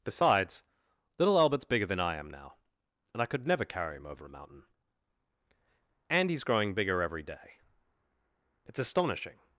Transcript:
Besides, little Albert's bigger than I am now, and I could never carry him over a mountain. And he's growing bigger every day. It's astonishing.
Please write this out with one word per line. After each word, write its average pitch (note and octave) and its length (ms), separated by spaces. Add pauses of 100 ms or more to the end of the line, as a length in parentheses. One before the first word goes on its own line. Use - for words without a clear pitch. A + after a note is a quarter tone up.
Besides, G#2 600 (560)
little F#3+ 200
Albert's C#3+ 260
bigger A2 200
than F#2 140
I E2+ 160
am D2+ 160
now, C#2 240 (580)
and A#2 80
I A#2+ 60
could B2+ 180
never F3 200
carry D#2+ 320
him C#2 100
over C#2+ 180
a C#2+ 40
mountain. C#2+ 360 (1400)
And F3+ 220
he's D3+ 140
growing G#2+ 300
bigger F#2 280
every D#2+ 200
day. D2+ 360 (1080)
It's - 140
astonishing. C3 600 (180)